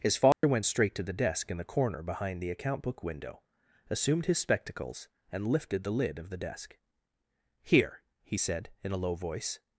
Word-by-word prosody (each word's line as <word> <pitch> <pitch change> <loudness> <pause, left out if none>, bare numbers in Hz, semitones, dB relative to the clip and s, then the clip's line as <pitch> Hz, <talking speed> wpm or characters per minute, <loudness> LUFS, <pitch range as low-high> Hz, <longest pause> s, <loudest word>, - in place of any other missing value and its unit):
His 105 -1 +4
father 140 +3 +7
went 120 -7 +3
straight 105 0 +3
to - - -3
the - - -5
desk - - 0
in - - -4
the 85 - -6
corner 120 - 0
behind 90 +2 -5
the 90 -1 -3
account 135 +9 -3
book 125 0 -5
window, 80 -4 -8 0.5
assumed 160 +4 +2
his 180 -2 +4
spectacles, - - -2 0.2
and 95 +3 -4
lifted 115 -8 0
the 100 +1 -3
lid 120 -8 0
of 80 +3 -11
the 90 - -8
desk. 90 -2 -9 0.8
"Here!" - - +5 0.2
he - - -4
said, - - -1
in 95 - -5
a 95 - -1
low 90 -1 -1
voice. 85 -2 -4
100 Hz, 195 wpm, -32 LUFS, 90-130 Hz, 0.8 s, father